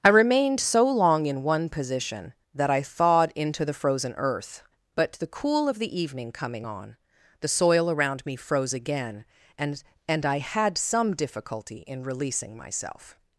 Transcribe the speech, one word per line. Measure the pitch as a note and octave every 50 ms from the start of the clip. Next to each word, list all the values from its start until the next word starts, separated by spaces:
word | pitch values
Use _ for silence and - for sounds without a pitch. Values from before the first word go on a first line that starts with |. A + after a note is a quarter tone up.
| -
I | G3+
remained | G#3 G#3+ A3 A#3+ B3 C4+ C#4 C4+ C4+ -
so | - - - A3+ A#3+
long | C4+ C4+ A3+ F#3 E3+ D#3+ D#3 D3+
in | C#3+ C#3 C3+ C3+
one | D3+ D#3+ D#3+ E3 D#3+
position | - D#3+ C3+ B2+ C3 B2+ - - A#2+ G#2 F2 D#2+ - _ _ _ _
that | C#3 C#3+ C#3
I | C#3 C3+
thawed | C#3 - - - E3+ E3+ E3+ E3 E3 D#3 -
into | - D3+ D3+ D3 - D#3+
the | D3 C#3+
frozen | - - C#3+ C3+ C3 B2+ B2 -
earth; | - C3+ C3+ A#2+ F#2 - - - - - _ _ _ _ _ _
but | - D#3+ - -
the | - E3+
cool | - - - - D4 D4 D4+ D4+ C#4+
of | B3 G#3
the | A3+ - - F3+
evening | E3+ D3 C3+ B2+ A#2+ A#2
coming | - - C#3 A#2+ A#2+ A2 A2+
on, | A2+ G#2+ F#2+ F#2+ G#2+ A2+ _ _ _ _ _ _ _ _ _
the | -
soil | D3 - - F3+ F3 E3+ E3+ E3+ F3
around | E3 D3 C#3+ C#3 C#3 C3 -
me | D3 C3+
froze | A#2+ - - D3+ C#3 C3+ B2+ C3
again, | B2+ A#2+ - D3 C#3+ B2 A2+ G#2 G#2 A2 _ _ _ _ _ _
and | - D3 D3 C#3+ C#3 - _ _ _ _ -
and | D#3+ D#3 D3
I | C#3+ C#3 C#3+
had | C3 - - A3 G#3+ G#3 F3
some | - - - A#3 A3+ A#3 G#3+ F#3
difficulty | - D3+ C3 - A2 - - A2+ A2 - - A2 A2 -
in | - C3+ C3
releasing | B2+ C3+ C3 B2+ C#3+ C3+ - - A#2+ G2+ A2
myself. | A2+ - - - - - - - - - - - _ _ _ _